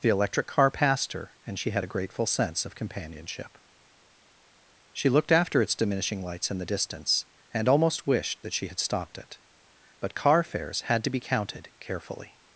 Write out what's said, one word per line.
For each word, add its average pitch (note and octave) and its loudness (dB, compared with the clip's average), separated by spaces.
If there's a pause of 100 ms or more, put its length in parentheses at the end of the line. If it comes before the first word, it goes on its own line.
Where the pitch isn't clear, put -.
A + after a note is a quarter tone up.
The B2 4
electric G2+ 2
car C3+ 6
passed C3+ 2
her, - -10
and G2 -6
she - -2
had G2+ 0
a F2+ -6
grateful F#2+ -2
sense F#2 -2
of - -10
companionship. D#2+ -10 (1300)
She - 0
looked C#3 4
after E3 4
its - 2
diminishing G2+ -2
lights F2+ -6
in F#2+ -2
the F#2 -4
distance, F2 -2 (280)
and A2+ 0
almost D#3+ 4
wished A#2+ 0
that G#2 -8
she F#2+ -4
had F2 -6
stopped - -4
it, - -16 (600)
but - -4
car D#3+ 6
fares D#2 -6
had A2+ 0
to B2 0
be B2+ -2
counted G#2 -4
carefully. - -8 (160)